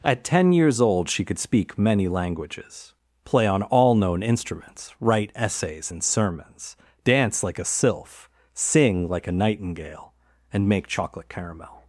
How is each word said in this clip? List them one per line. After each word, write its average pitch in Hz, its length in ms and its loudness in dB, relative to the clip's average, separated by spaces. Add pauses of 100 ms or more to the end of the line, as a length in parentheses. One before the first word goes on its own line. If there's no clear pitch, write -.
At 135 200 0
ten 180 280 4
years 156 300 4
old 90 280 2
she - 140 -4
could 90 140 -4
speak - 400 -2
many 101 300 2
languages, 87 880 -8 (320)
play 120 200 2
on 98 180 2
all 123 320 4
known 92 280 2
instruments, - 800 -6
write 110 340 2
essays 87 560 -6
and 85 140 -10
sermons, - 760 -4 (280)
dance 120 400 2
like 90 140 -6
a 90 60 -8
sylph, - 640 -2 (240)
sing 98 540 2
like 87 200 -4
a 90 40 -6
nightingale, 90 840 -4 (400)
and 101 140 0
make 101 200 0
chocolate - 420 -8
caramel. 85 600 -14